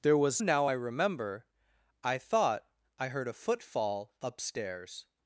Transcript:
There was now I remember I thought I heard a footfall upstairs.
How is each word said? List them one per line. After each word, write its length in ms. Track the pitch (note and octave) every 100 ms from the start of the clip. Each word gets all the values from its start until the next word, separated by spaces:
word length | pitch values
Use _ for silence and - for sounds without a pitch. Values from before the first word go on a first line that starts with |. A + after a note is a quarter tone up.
There 140 | D3 D3+
was 240 | C#3+ B2
now 260 | G#3 D3
I 80 | C#3+
remember 720 | B2+ A#2+ B2 G3+ D#3 G#2 G2+ _ _ _ _ _ _
I 140 | B2 C3
thought 460 | - A3+ D#3+ G#2+ _ _ _ _
I 100 | C3
heard 200 | C3+ A#2+
a 60 |
footfall 800 | A2+ - A#3 - B2+ G#2+ G2+ G#2 _
upstairs. 840 | B2+ - - A#2+ G2+ F2+ F#2 - _ _